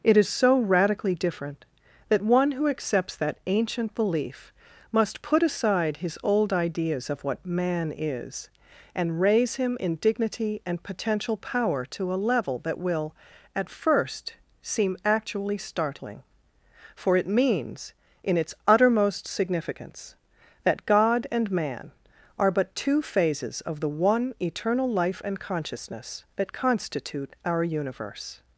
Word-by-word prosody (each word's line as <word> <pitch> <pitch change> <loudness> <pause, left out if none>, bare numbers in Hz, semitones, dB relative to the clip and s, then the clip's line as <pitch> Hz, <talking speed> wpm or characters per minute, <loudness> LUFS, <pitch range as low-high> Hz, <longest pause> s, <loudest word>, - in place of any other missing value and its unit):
It 220 -1 +7
is 210 - +7
so 255 +1 +5
radically 200 -3 +3
different 150 -5 -5 0.4
that 210 -2 +4
one 260 +6 +5
who 295 +3 0
accepts 205 -9 0
that 150 -1 -2
ancient 220 +3 0
belief 185 -10 -3 0.4
must 225 -2 +2
put 315 +2 +3
aside 195 - +1
his 170 0 -6
old 205 0 +3
ideas 165 -6 -1
of 145 -1 -5
what 140 +5 -4
man 175 -3 -1
is 145 -6 -6 0.5
and 170 -1 -1
raise 225 +6 +4
him 250 -1 -1
in 175 -3 -1
dignity 220 +1 0
and 175 -1 -4
potential 215 +3 -2
power 205 - -1
to 185 +7 -4
a 190 +1 -2
level 220 - +1
that 160 +4 -4
will, 160 -4 -2 0.4
at 195 -2 -2
first, 315 - 0 0.3
seem 190 -4 0
actually 210 -1 0
startling; 160 -7 -6 0.7
for 185 - +2
it 185 - +2
means, 245 +7 0 0.3
in 185 -3 +1
its 160 -1 -2
uttermost 215 -3 +6
significance 180 -4 -4 0.5
that - - +1
God 225 +3 +4
and 230 -3 0
man 150 -9 -3 0.5
are 195 -1 +4
but 190 0 -1
two 285 +2 +2
phases 155 - -1
of 160 -3 -7
the 155 - -1
one 210 - +1
eternal 230 +9 -1
life 185 -4 0
and 195 -1 -4
consciousness 160 - -7
that 195 0 -3
constitute 150 - -2
our 170 -1 +1
universe! 150 - -6
195 Hz, 140 wpm, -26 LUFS, 165-225 Hz, 0.7 s, It